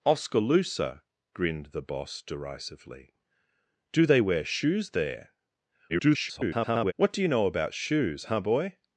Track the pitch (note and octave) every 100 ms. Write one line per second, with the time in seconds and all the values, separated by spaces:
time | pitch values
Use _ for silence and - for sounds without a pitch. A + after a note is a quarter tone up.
0 | D3 D3+ - A#2 A2 E3+ F3+ - C#2 C#2+
1 | _ _ _ - E2+ D#2 C#2+ D#2+ C#2 C#2
2 | D2 - - D2 C#2 C#2 - - - C2
3 | C2+ _ _ _ _ _ _ _ _ D#3+
4 | D#3+ C3 F#2+ E2+ - - C#3+ G3+ G3+ F2+
5 | D2+ A#1+ - _ _ _ _ _ _ E2+
6 | D3 D3 - - G#2+ D#2+ A2+ A2+ G2+ -
7 | G3+ - F#3 B2 G2 E2 D2+ - - D3+
8 | G#2 D2 - A2 G2 A#2+ F#3+ _ _